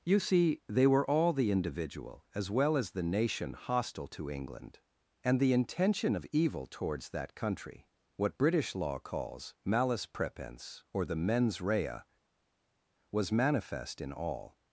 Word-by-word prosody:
You 195 +4 +5
see, 175 -4 +3
they 130 +1 +5
were 135 +1 +5
all 160 +4 +5
the 130 -9 +2
individual 85 -5 -3
as 100 -1 -3
well 140 +8 +3
as 120 -11 0
the 90 - -3
nation 105 +7 0
hostile 125 -12 -3
to 70 - -8
England; 70 -1 -10 0.5
and 130 +1 +4
the 130 -1 +6
intention 180 - +2
of - - -3
evil 150 - +1
towards 75 -5 -5
that - - -6
country, - - -6 0.3
what 100 +1 -1
British 155 - +3
law 75 -7 -3
calls - - -7
'malice 120 +2 +2
prepense' - - -7
or - - 0
the 85 - -4
'mens 110 +4 +1
rea' 105 +3 -1 1.1
was 105 -3 0
manifest 130 +6 0
in 70 - -7
all!" - - -6
115 Hz, 150 wpm, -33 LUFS, 90-140 Hz, 1.1 s, the